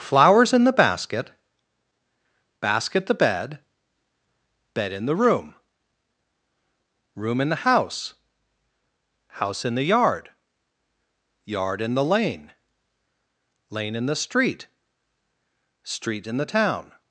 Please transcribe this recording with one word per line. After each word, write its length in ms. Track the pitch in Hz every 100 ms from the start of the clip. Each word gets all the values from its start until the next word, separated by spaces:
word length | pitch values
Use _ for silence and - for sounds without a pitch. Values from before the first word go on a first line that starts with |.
Flowers 500 | - 135 156 208 233
in 140 | 247
the 80 | 247
basket, 580 | 262 131 90 - 107 - _ _ _ _ _ _ _ _ _ _ _ _ _
Basket 460 | 104 110 - 190
the 80 | 190
bed, 460 | 233 131 90 117 147 _ _ _ _ _ _ _ _ _ _ _
Bed 180 | 113 101
in 140 | 98
the 100 | 120
room, 400 | 170 240 139 113 - _ _ _ _ _ _ _ _ _ _ _ _ _ _ _
Room 240 | - 110 120
in 80 | 143
the 160 | 156
house. 520 | 254 240 92 - - - _ _ _ _ _ _ _ _ _ _ _ -
House 240 | 101 98
in 120 | 123
the 100 | 120
yard. 460 | 147 226 214 90 - _ _ _ _ _ _ _ _ _ _ _
Yard 360 | - 101 95 98
in 120 | 113
the 100 | 127
lane. 480 | 143 202 196 92 76 _ _ _ _ _ _ _ _ _ _ _ _
Lane 260 | 107 107
in 100 | 113
the 120 | 127 156
street. 500 | - 247 233 98 - _ _ _ _ _ _ _ _ _ _ _
Street 440 | - - 117 107 110
in 80 |
the 160 | 123 147
town. 400 | 214 208 95 - - _